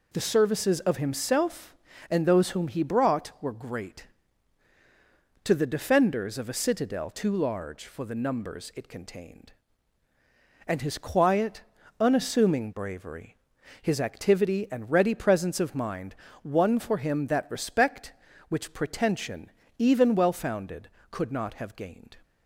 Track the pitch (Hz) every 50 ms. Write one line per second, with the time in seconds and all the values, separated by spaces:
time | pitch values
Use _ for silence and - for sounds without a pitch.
0 | _ _ - 165 - - - 220 214 202 214 - - 196 180 156 - 185 160 135
1 | 147 139 135 - - - 254 285 339 339 - - - - _ _ _ _ - -
2 | - - 170 170 160 170 180 180 180 - - 190 170 147 - 170 160 139 175 233
3 | 269 214 151 151 - - - _ - 139 110 110 127 120 120 117 101 92 _ -
4 | - _ _ _ _ _ _ _ _ _ _ _ _ _ _ _ _ _ _ _
5 | _ _ _ _ _ _ _ _ _ - 190 143 151 123 156 143 - - 262 277
6 | 269 196 135 117 98 107 107 135 117 110 127 - - 254 233 - 147 101 104 90
7 | 78 85 _ - - 208 202 190 156 123 110 95 82 76 76 - - - - -
8 | 131 107 117 113 120 135 131 120 101 92 - - - - _ - - _ - 98
9 | 85 - - 90 87 - - - - - _ _ _ _ _ _ _ _ _ _
10 | _ _ _ _ _ _ _ _ _ _ _ _ - - 165 139 127 151 - -
11 | - - - 190 170 180 190 202 220 214 - - _ _ _ _ _ - _ _
12 | 220 240 262 254 - - - 247 220 190 156 127 110 107 101 107 98 98 92 90
13 | - 85 78 82 - - _ _ _ _ _ _ _ - - - - 170 151 131
14 | 131 110 - - - 202 202 185 208 185 190 196 208 - - 120 110 117 147 175
15 | 196 226 226 220 - 208 190 165 175 180 160 - 180 147 - 135 123 107 98 92
16 | 92 95 - - - - - - _ 156 139 160 175 208 233 233 - - 220 160
17 | 127 156 147 147 147 123 151 139 - - - - - - _ - 247 277 - -
18 | - - _ _ _ _ - - - _ 160 151 - - _ - 156 - - -
19 | 233 220 190 - - - 101 82 - - _ _ _ _ _ - 226 247 269 240
20 | 254 240 226 185 180 180 175 - - 131 110 104 95 90 85 78 - - _ _
21 | _ _ - - 165 113 135 127 110 101 - - 117 101 - - 104 90 - -
22 | - - - - _ _ _ _ _